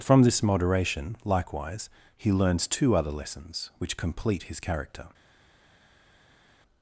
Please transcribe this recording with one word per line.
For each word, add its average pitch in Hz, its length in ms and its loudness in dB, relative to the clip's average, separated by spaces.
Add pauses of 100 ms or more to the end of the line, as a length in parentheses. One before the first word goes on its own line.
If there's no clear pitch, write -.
From 135 220 8
this 120 180 4
moderation, 92 800 0
likewise, 90 640 -4 (300)
he 104 160 0
learns 92 320 2
two 123 300 0
other 76 160 0
lessons, 73 680 -12
which - 220 -8
complete 90 460 -4
his - 140 -14
character. - 500 -8 (1700)